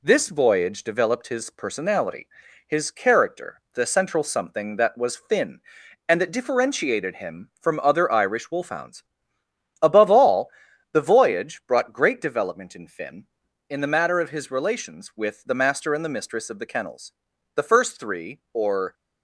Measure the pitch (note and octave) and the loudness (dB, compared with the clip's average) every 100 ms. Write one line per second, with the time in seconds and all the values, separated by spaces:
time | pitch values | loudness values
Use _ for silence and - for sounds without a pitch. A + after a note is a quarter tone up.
0 | C#3 C#4 - D3 B2 F#2+ F2+ G2+ - G#2+ | 6 4 4 2 4 4 0 -4 -6 0
1 | A2+ A#2+ - A#2 - - G#2 - E3+ G3+ | 0 0 -4 -10 -10 -10 -10 -6 -2 -2
2 | G#2 - - - - _ _ D3+ D3+ - | -2 -6 -20 -20 -20 _ _ -4 -4 -2
3 | B3+ G#3+ G#2 - - - _ - A#2+ F#3+ | 2 4 2 -4 -18 -18 _ -4 0 0
4 | F#3+ E3 D3 A#2 F2 G#2+ G#2 G#2 A#2 - | 0 -2 -2 -4 -4 -8 -8 -2 -2 0
5 | B2 - _ G#3 B2 - _ - - _ | -6 -6 _ -2 -2 -8 _ -20 -20 _
6 | - E3+ F#3 A3 B3 B3+ C4 C4+ D3 G#2+ | 0 0 0 -4 -2 0 0 -2 -2 -2
7 | F#2 - F2+ E2 G2+ _ E3+ D#3 C#3+ D3+ | -4 -8 -14 -14 -20 _ -4 0 2 2
8 | F3 A2 G2 A2 - E3+ F3 E2+ B1 - | 2 2 0 -4 -6 -8 -8 -12 -14 -20
9 | _ _ _ _ _ _ _ _ D#3+ G3 | _ _ _ _ _ _ _ _ 6 6
10 | G3+ A3 A#3+ F#2+ B2 _ _ _ _ D#3 | 8 6 6 4 -2 _ _ _ _ -2
11 | C#3+ A#3 G3+ F#2 D#3 - _ A#2+ - G#2+ | 4 4 6 0 -6 -14 _ 0 0 0
12 | E3 B3+ D#3 A#2 F#2 F2 F#2 F2 E2 - | 0 0 -6 -4 -4 -6 -14 -18 -20 -14
13 | D2 E2 - _ _ _ _ C#3+ C#3+ D#3 | -14 -14 -20 _ _ _ _ -6 -2 0
14 | E3+ F3 D3+ D3+ C3 C3 F3 A#3+ - D#2+ | 2 0 -2 -8 -6 -4 -2 -4 -10 -16
15 | G#2 - G#2+ - - B2+ C3+ C#3 D#3+ D3 | -20 -6 -6 -6 -6 0 0 0 -4 -4
16 | E3 B2 - A#2 - G#2 A2+ B2 F#2 C2 | -4 -8 -8 -10 -10 -12 -8 -8 -8 -14
17 | - _ _ _ _ - - A#3 A#3 - | -20 _ _ _ _ -6 4 2 2 -8
18 | A2 F2+ E2+ C3 _ A2+ G#2 G2 F#2 _ | -8 -8 -8 -18 _ -4 -2 -2 -4 _
19 | _ _ | _ _